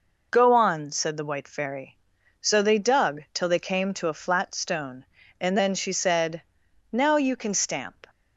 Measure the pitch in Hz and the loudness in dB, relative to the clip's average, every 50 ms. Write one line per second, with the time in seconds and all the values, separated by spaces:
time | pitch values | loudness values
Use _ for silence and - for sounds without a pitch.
0 | _ _ _ _ _ _ - 233 247 247 247 233 220 196 170 156 151 143 147 - | _ _ _ _ _ _ 4 4 6 6 6 6 4 4 2 -2 -6 -8 -6 -4
1 | - 160 156 151 151 147 147 143 139 - - - 147 139 139 135 131 - _ _ | -4 -4 -4 -4 -6 -6 -6 -8 -8 -10 -8 -6 -6 -6 -6 -10 -12 -16 _ _
2 | _ _ _ _ _ _ _ _ - - 214 208 202 214 214 214 196 240 262 285 | _ _ _ _ _ _ _ _ -2 2 2 4 4 4 2 4 4 4 4 4
3 | 220 156 143 151 - _ _ - 185 175 175 170 - - 185 185 190 196 190 - | 4 2 -2 -4 -14 _ _ -4 0 0 0 0 0 -2 -2 -2 -2 -2 -4 -4
4 | - 165 151 - - - 180 180 196 _ - - - - 180 156 143 131 127 127 | -4 -4 -6 -6 -2 0 0 0 0 _ -6 -10 -6 -4 -4 -4 -6 -8 -12 -16
5 | 139 _ _ _ - - _ _ 185 180 190 208 196 196 190 180 - 190 180 - | -20 _ _ _ -20 -20 _ _ -2 0 2 2 0 0 -2 -4 -4 -6 -6 -2
6 | - 190 170 170 165 160 160 165 _ _ _ _ _ _ _ _ _ _ - 233 | 0 0 2 2 0 -2 -4 -10 _ _ _ _ _ _ _ _ _ _ -2 0
7 | 277 302 302 302 277 262 254 - - 208 196 - - - 170 143 120 90 _ _ | 2 2 2 2 2 0 -2 -2 -4 -4 -2 -2 -4 -4 -6 -8 -8 -12 _ _
8 | - _ _ _ _ _ _ | -20 _ _ _ _ _ _